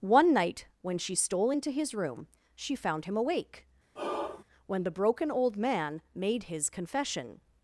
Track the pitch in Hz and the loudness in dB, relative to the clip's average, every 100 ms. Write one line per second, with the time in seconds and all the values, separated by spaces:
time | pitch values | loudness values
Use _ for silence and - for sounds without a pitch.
0 | 190 247 339 254 175 - - _ 180 180 | 8 8 8 6 4 -4 -18 _ -4 -2
1 | - 185 - 185 226 285 294 269 302 214 | 0 0 0 2 2 2 0 -2 -4 -2
2 | 160 117 147 _ _ - - 269 - 160 | -4 -6 -14 _ _ -14 -6 -4 -2 -2
3 | 170 208 254 349 - - _ _ _ - | -2 -2 0 -2 -4 -16 _ _ _ -8
4 | - - - - - _ - 190 180 180 | -6 -4 -6 -10 -18 _ -6 -2 -2 2
5 | 208 240 311 254 254 202 240 220 151 156 | 2 2 0 2 0 0 0 0 -2 -6
6 | _ 170 196 240 185 160 147 - 175 269 | _ -4 -2 -2 -4 -4 -4 -4 -4 -4
7 | - 170 120 - _ _ | -4 -6 -8 -16 _ _